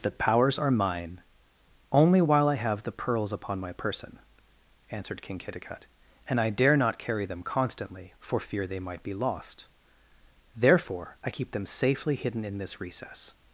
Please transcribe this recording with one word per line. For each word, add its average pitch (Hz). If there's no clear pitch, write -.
"The 104
powers 120
are 143
mine 90
only 175
while 147
I 147
have 110
the 113
pearls 107
upon 98
my 92
person," -
answered 104
King 95
Kitticut, -
"and 127
I 113
dare 131
not 123
carry 107
them 87
constantly 95
for -
fear 101
they 92
might 90
be 98
lost. 107
Therefore, 117
I -
keep -
them 101
safely 135
hidden 113
in 101
this 95
recess. -